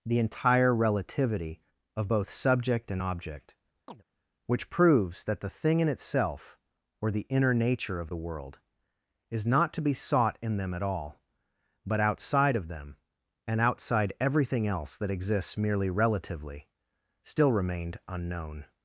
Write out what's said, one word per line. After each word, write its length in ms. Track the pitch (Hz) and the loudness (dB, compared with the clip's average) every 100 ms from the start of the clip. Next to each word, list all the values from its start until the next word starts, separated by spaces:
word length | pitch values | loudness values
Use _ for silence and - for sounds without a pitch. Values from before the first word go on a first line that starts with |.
The 140 | 117 120 | 2 2
entire 540 | 110 - 127 127 127 | 2 0 2 4 4
relativity 880 | 117 113 104 92 - 127 104 80 82 _ _ _ | 4 2 2 -2 -2 0 -2 -4 -10 _ _ _
of 140 | - 101 | -6 0
both 240 | 113 95 | 0 0
subject 600 | - 131 127 120 117 - | 0 2 2 2 -2 -2
and 120 | 92 | -4
object, 540 | 92 90 82 73 _ _ _ _ - 135 _ _ _ _ | -2 -4 -8 -12 _ _ _ _ -20 -20 _ _ _ _
which 240 | - 123 - | -4 -4 -2
proves 560 | - 175 139 92 90 | 4 6 6 2 -4
that 160 | - 104 | -6 -4
the 80 | 98 | -6
thing 320 | - 156 165 | -2 0 2
in 80 | 160 | 2
itself, 720 | 123 - 139 95 73 - - _ _ _ _ | 0 -2 0 -2 -4 -14 -20 _ _ _ _
or 100 | 107 | -2
the 140 | 104 - | -2 0
inner 240 | 135 131 | 2 4
nature 440 | 120 117 127 - 90 | 4 2 0 -2 -6
of 120 | 82 | -4
the 80 | 87 | -6
world, 420 | 82 78 67 - _ _ _ _ _ _ _ | -6 -8 -10 -16 _ _ _ _ _ _ _
is 160 | 113 107 | -4 2
not 260 | 135 165 | 2 2
to 80 | - | 0
be 120 | 147 | -2
sought 440 | 135 - 135 113 - | -2 0 2 2 0
in 140 | 113 104 | -2 -2
them 180 | 95 | -2
at 80 | 90 | -2
all, 400 | 98 92 76 - _ _ _ _ _ _ 98 | -2 -4 -6 -14 _ _ _ _ _ _ -2
but 140 | 107 | 2
outside 560 | 107 98 - 143 139 117 | 2 0 0 2 4 2
of 120 | 82 | -2
them, 280 | 80 71 67 _ _ _ _ - | -10 -12 -18 _ _ _ _ -4
and 140 | 113 | 2
outside 540 | 120 - - 113 101 - | 2 0 0 2 0 0
everything 460 | 131 151 135 123 107 | 0 2 2 0 0
else 320 | 92 73 - | -2 -4 -4
that 120 | 98 | -4
exists 460 | 95 92 104 92 - | -2 0 0 0 -2
merely 340 | 107 101 98 | 0 0 0
relatively, 760 | 92 113 104 - 82 73 71 - _ _ _ _ _ | 2 2 0 -4 -8 -8 -12 -16 _ _ _ _ _
still 300 | - - 143 | -6 2 4
remained 480 | 110 92 90 85 - - | 4 0 -2 -6 -8 -8
unknown. 580 | 90 87 87 78 76 73 _ | -6 -4 -6 -8 -10 -14 _